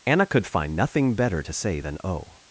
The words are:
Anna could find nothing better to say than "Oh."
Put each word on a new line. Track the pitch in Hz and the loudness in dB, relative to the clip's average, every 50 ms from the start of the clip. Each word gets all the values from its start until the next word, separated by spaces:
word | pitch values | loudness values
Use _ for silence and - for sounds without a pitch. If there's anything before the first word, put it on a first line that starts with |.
| _ | _
Anna | 123 147 180 196 | 2 4 4 4
could | - - 127 101 | 4 2 0 0
find | - - 95 76 76 78 | 2 -2 -2 -2 0 0
nothing | 80 120 147 - 151 135 131 117 | 0 0 2 2 2 2 2 2
better | 101 123 123 92 78 | 0 0 0 0 -2
to | 71 - | -4 -4
say | 80 - - 107 85 76 | -8 -4 -2 -2 -2 -2
than | 73 73 73 - - | -4 -6 -8 -6 -4
"Oh." | 92 87 - - - - - - - | -4 -4 -4 -6 -10 -20 -20 -20 -20